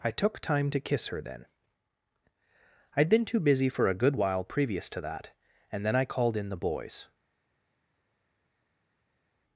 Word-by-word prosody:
"I 115 - +2
took 200 - 0
time 145 -2 0
to 140 - 0
kiss - - -1
her - - -6
then. - - -12 1.5
I'd 150 +3 +4
been 225 +3 +6
too 230 +1 0
busy 135 -6 +4
for 130 - +2
a 95 - +3
good 130 +9 +3
while 95 -7 0
previous 115 -5 -2
to - - -6
that, - - -8 0.4
and 105 0 -5
then 110 - +2
I 130 +1 +4
called 120 -3 0
in 100 -1 -3
the 100 - -6
boys. 85 - -5
130 Hz, 155 wpm, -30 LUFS, 100-145 Hz, 1.5 s, been